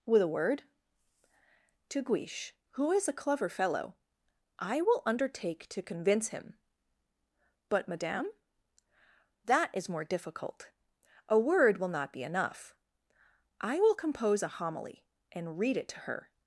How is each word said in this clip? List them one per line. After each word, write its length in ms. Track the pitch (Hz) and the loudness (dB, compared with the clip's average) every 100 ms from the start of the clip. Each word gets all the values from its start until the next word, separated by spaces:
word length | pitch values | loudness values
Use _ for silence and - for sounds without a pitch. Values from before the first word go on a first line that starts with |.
"With 160 | - 226 | 6 6
a 60 | 175 | 6
word 360 | 156 170 285 - _ _ _ _ _ _ _ _ _ _ _ _ | 2 0 -2 -6 _ _ _ _ _ _ _ _ _ _ _ _
to 120 | 277 | -6
Guiche, 520 | 262 180 147 - - _ _ | 0 0 -2 -10 -12 _ _
who 200 | - 294 | -2 2
is 160 | 392 349 | 2 0
a 60 | |
clever 360 | 285 - 285 175 | -2 -2 0 -2
fellow, 460 | - 185 151 - - _ _ _ _ _ - | 0 0 0 -4 -14 _ _ _ _ _ -10
I 220 | 185 269 | -4 0
will 220 | 381 480 | 2 2
undertake 640 | - 233 269 - 175 160 - | 2 0 -2 -2 -6 -6 -10
to 120 | - | -10
convince 480 | - 170 165 214 214 | -8 -2 2 2 0
him." 280 | 147 - - _ _ _ _ _ _ _ _ _ _ _ | -8 -14 -20 _ _ _ _ _ _ _ _ _ _ _
"But 180 | 196 - | 0 0
Madame?" 440 | 170 165 196 359 - _ _ _ _ _ _ _ _ _ _ | -6 -4 -4 -6 -10 _ _ _ _ _ _ _ _ _ _
"That 260 | - 269 339 | 2 2 2
is 160 | 196 170 | -4 -4
more 160 | 170 | -6
difficult; 680 | 160 175 170 - - - - _ _ _ _ - - | -4 -4 -4 -10 -10 -12 -20 _ _ _ _ -20 4
a 120 | 220 | 4
word 400 | 240 370 247 185 | 6 6 6 4
will 100 | 180 | -2
not 240 | 160 139 | -4 -6
be 100 | 127 | -8
enough. 520 | 127 180 175 - - _ _ _ _ _ _ _ _ _ | -4 -2 -2 -6 -20 _ _ _ _ _ _ _ _ _
I 200 | 202 311 | -4 4
will 140 | 440 | 4
compose 480 | 415 320 277 220 208 | 4 -2 0 2 2
a 60 | 165 | 0
homily 560 | - 170 160 - - _ _ _ | -4 -6 -6 -10 -16 _ _ _
and 260 | 180 170 160 | -10 -8 -2
read 180 | 240 208 | 0 0
it 120 | - | -4
to 100 | - | -12
her." 320 | - 123 - _ | -8 -10 -10 _